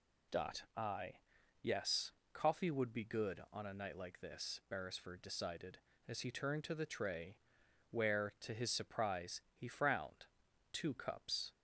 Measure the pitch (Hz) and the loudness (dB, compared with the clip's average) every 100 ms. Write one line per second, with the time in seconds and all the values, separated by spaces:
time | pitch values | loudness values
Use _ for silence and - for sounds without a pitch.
0 | _ _ _ 85 78 - - - 110 98 | _ _ _ -2 0 -6 -8 -4 -2 0
1 | 92 - _ - _ _ - 101 - - | -4 -8 _ -20 _ _ 0 2 2 0
2 | - _ _ - 156 160 180 135 123 117 | -2 _ _ 2 2 4 2 4 2 0
3 | 107 113 104 85 - 104 104 98 98 82 | 0 2 2 0 -8 -6 -6 -4 -6 -4
4 | 90 - 82 - - - _ 98 92 - | -8 -6 -10 -6 -6 -6 _ -4 -2 -6
5 | 92 90 92 - 95 85 92 - _ _ | -8 -10 -6 -2 -2 -2 -8 -12 _ _
6 | - 120 123 - 139 151 151 156 156 - | -6 -4 -2 -2 0 0 -2 -2 -2 0
7 | 104 82 85 110 _ - - - _ 117 | 0 0 -4 -12 _ -20 -20 -20 _ 4
8 | 110 104 104 - - 110 120 - - - | 6 6 2 -4 -6 0 2 2 0 2
9 | 107 90 87 - _ _ 120 - 147 113 | 2 2 -2 -8 _ _ -8 2 4 4
10 | 71 - - _ _ _ _ - 160 123 | 0 -8 -20 _ _ _ _ -2 -2 0
11 | - - - - - _ | -2 -4 -4 -4 -4 _